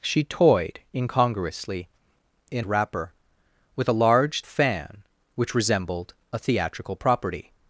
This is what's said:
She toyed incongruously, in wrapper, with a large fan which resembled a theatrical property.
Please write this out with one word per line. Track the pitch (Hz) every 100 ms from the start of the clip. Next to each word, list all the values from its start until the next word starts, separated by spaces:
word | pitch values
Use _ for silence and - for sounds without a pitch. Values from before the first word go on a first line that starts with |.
She | - 156
toyed | 147 - 170 101 82 - _
incongruously, | 131 123 131 123 104 87 - - 92 87 _ _ _ _ _ _
in | 127
wrapper, | 104 104 107 90 80 _ _ _ _ _ _
with | - 127
a |
large | 113 113 120 147 -
fan | - - 139 92 - 101 _ _ _
which | - 117
resembled | 120 107 101 90 87 87 _ _
a | 117
theatrical | - 113 82 - -
property. | 95 131 120 95 87 - _